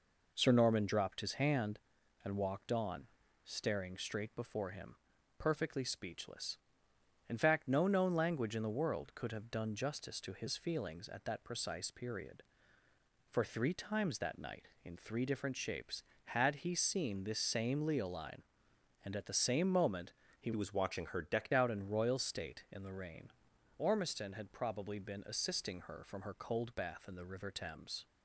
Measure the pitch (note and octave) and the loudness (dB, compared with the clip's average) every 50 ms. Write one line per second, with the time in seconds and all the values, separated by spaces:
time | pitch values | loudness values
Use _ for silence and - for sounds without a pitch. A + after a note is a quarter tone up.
0 | _ _ _ _ _ _ _ - - C3+ B2 A#2+ A#2 A#2 A2 A2 G#2 G2 - G#2+ | _ _ _ _ _ _ _ 4 6 8 10 10 10 8 6 6 2 4 4 2
1 | G2 F#2+ - - A2 G2+ - - C3+ D3 D3 C3 A2 G#2+ G#2 - _ _ _ _ | 2 2 -2 -6 -6 -6 -2 0 2 2 4 2 2 0 -4 -6 _ _ _ _
2 | _ _ _ _ - G2 G2+ G2+ G2 F#2+ G2 G2 _ - A#2+ A2+ A2 F#2+ F2 D2 | _ _ _ _ -6 -4 0 0 0 0 0 -4 _ -2 0 0 0 0 -4 -6
3 | C2+ - - _ _ _ _ _ _ - - - - A2+ G#2 G2+ F#2 F2+ F2+ - | -8 -14 -20 _ _ _ _ _ _ -10 -10 -2 0 0 0 0 0 -4 -6 -6
4 | - - - G#2+ G#2 A2 _ - B2 - - A2 G2 F2+ G2+ G2 - A#1 - _ | -6 -4 -2 -4 -4 -4 _ -8 -8 -4 -2 -2 -2 -2 -4 -8 -10 -12 -14 _
5 | _ _ _ _ _ _ _ _ - D#3 D#3 - - A#2+ - C#3 B2+ - - _ | _ _ _ _ _ _ _ _ 0 0 2 2 -2 -2 -2 -2 -2 -2 -4 _
6 | - F2 D#2 - - - - - - - - _ _ _ _ _ _ _ _ _ | -6 -8 -8 -8 -10 -12 -10 -10 -8 -8 -8 _ _ _ _ _ _ _ _ _
7 | _ _ _ _ _ - A#2 A2+ - D#3 D#3 D3+ - - B2+ C#3+ F3 G3 G3+ F#3 | _ _ _ _ _ -6 0 4 6 6 6 4 2 2 4 4 6 6 6 4
8 | F#3 F#3 F3 D#3+ D#3+ E3+ F3 C#3 A#2 G#2 A2 A2+ A2 A2 G#2+ B2 D#3+ D#3 A2 D#2 | 4 4 4 4 4 4 2 2 0 0 0 0 0 0 0 2 2 2 0 -2
9 | C#2+ - _ - - A#2 A2+ A2 G#2+ A#2 - A2+ A2 A2 G#2+ G2+ B2 C#3+ D3+ - | -4 -8 _ -6 -6 -4 -4 -6 -6 -4 -2 -2 -2 -2 -2 -2 -2 -4 -4 -6
10 | - - - - - - F#2+ - A#2 - - - - E3+ E3+ D3 G#2 E2 D#2+ E2+ | -10 -10 -10 -8 -8 -8 -8 -6 -4 -6 -6 -4 -4 -2 -2 -2 -2 -4 -6 -8
11 | - - - G2+ _ A#2 A2 - _ - A#2+ - - - E2 F2 - - - - | -10 -10 -10 -6 _ -4 -4 -4 _ -8 -6 -4 -4 -4 -4 -4 -6 -8 -8 -8
12 | B2 B2 A#2 F#2+ D#2+ - - - - _ _ _ _ - - _ _ _ _ _ | -6 -6 -4 -6 -6 -8 -14 -16 -20 _ _ _ _ -20 -20 _ _ _ _ _
13 | _ _ _ _ _ _ - B2 G#2+ - - A#2 A2+ D3 F#3 - - - G#3+ G#3+ | _ _ _ _ _ _ 2 2 2 2 2 2 2 2 2 -2 -4 -2 0 0
14 | G#3 F3 A#2+ - - E2 - - D#2+ A#1+ G#1 - - - _ _ - - F2 - | 0 0 0 0 -2 -4 -4 -6 -8 -10 -10 -12 -16 -20 _ _ -14 -14 -14 -12
15 | - - A2 A#2 C3 C3+ C#3 - - C#3 B2+ - - - F#2 C2 - - - - | -8 -2 0 0 2 2 0 -2 -2 -4 -4 -2 -4 -4 -4 -4 -6 -8 -12 -12
16 | - _ - - _ - - A#2 B2 C#3+ D3+ C#3 - F3 F3 - - - - G3 | -12 _ -20 -20 _ -2 2 4 4 4 4 0 -4 -2 0 0 0 0 0 0
17 | D#3+ A#2 G2 G2 F#2+ G#2 A2 - - - - A2+ A2+ A#2+ C3+ D3 D3+ D#3 D#3 C3 | 0 0 0 -2 -2 -2 -2 0 0 0 0 2 2 2 2 2 2 2 2 2
18 | G2+ F2+ F2+ E2 D#2 C2+ - - - _ _ _ _ _ _ _ _ _ _ _ | 2 0 -2 -4 -6 -8 -10 -14 -16 _ _ _ _ _ _ _ _ _ _ _
19 | - G2+ G2 G#2 - - G2 - - - B2 D3 F3+ F#3+ F#3 F#3 E3+ B2+ F#2+ F2+ | -8 -4 -4 -4 -4 0 0 2 4 4 4 4 4 6 6 6 6 6 4 0
20 | F2 - - _ _ - - _ - A#2+ A2 G#2+ G2+ F#2+ G2+ G2 F#2+ F#2 - - | -6 -8 -14 _ _ -20 -20 _ -2 0 0 0 0 2 2 2 2 4 2 -2
21 | E2+ - - F2+ D#2+ - - A2 - - C#3+ C3 B2+ A#2+ A2 G2+ G2 G2 G#2 G#2+ | -4 -2 -4 -4 0 2 0 0 2 4 4 6 6 4 2 -2 -2 0 2 4
22 | A2+ A#2+ C3 B2 - - - - E2+ C#2 - - - _ - F#2 F#2+ F#2+ F#2+ F#2+ | 4 4 2 2 0 -2 -2 -4 -6 -6 -8 -14 -18 _ -12 -10 -8 -8 -6 -6
23 | F#2 E2+ D#2+ - - - - _ _ _ _ _ _ _ _ - C#3+ F3+ A3 G#3+ | -8 -8 -10 -12 -16 -18 -20 _ _ _ _ _ _ _ _ -2 2 2 2 2
24 | F3+ - - - G#2+ G2 G2 A2 G#2+ - - - B2+ A2+ G2 G#2+ G2 G#2 G#2 G#2 | 0 -2 -4 -4 -6 -6 -6 -8 -8 -10 -4 -4 -2 -2 -2 -4 -4 -4 -6 -6
25 | F#2+ G#2 G2 G2+ - - A2+ - - - F3+ - - - F#2 F2+ - - D#2+ - | -4 -6 -6 -6 -6 -6 -4 -2 -2 -2 -2 -2 -4 -4 -6 -6 -8 -10 -10 -12
26 | - - - G2 F#2+ G#2 F#2 _ - - A#2 A#2 A#2+ A#2 - - F#2 E2+ D#2+ - | -10 -8 -8 -6 -6 -6 -8 _ -4 0 0 0 0 -2 -2 -4 -4 -4 -6 -10
27 | - - F#2 F2+ F2 F2+ F#2+ F#2 G2+ G2 - - F#2+ E2 D#2+ D2+ D#2+ F2 - - | -12 -10 -10 -8 -8 -8 -8 -6 -6 -6 -6 -6 -6 -6 -8 -10 -10 -10 -10 -10
28 | - _ _ _ | -10 _ _ _